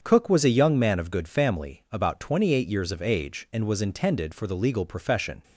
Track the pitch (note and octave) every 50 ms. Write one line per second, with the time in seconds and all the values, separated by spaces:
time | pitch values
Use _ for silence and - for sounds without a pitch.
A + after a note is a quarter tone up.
0 | _ - A3 A#3 A#3 - F#3+ D#3+ C#3+ C3+ A2+ B2 C#3+ D#3+ D3+ C3 A#2+ G#2+ G2 F2+
1 | E2 F2 F2+ F2+ D#2 - - D3 C#3+ C3 G2 D#2+ D2 C#2+ - _ _ _ - G2+
2 | F#2+ F2 D#2+ - - - C#3+ F#3 A3 F#3 C#3+ C3 - E2 G#2 G2 F#2 F2 F#2+ E2
3 | F2 A2+ A2+ E2+ C#2+ C#2+ - - - _ - A2+ A2 G#2 G#2+ G2 G#2+ G2 F#2 -
4 | - G3 E3+ G2+ D#2+ D#2 - - A2 F#2+ F#2+ F2 G#2 C3+ B2 G#2+ F2+ - - F2+
5 | - - B2 G2+ - - C2+ - _ _ _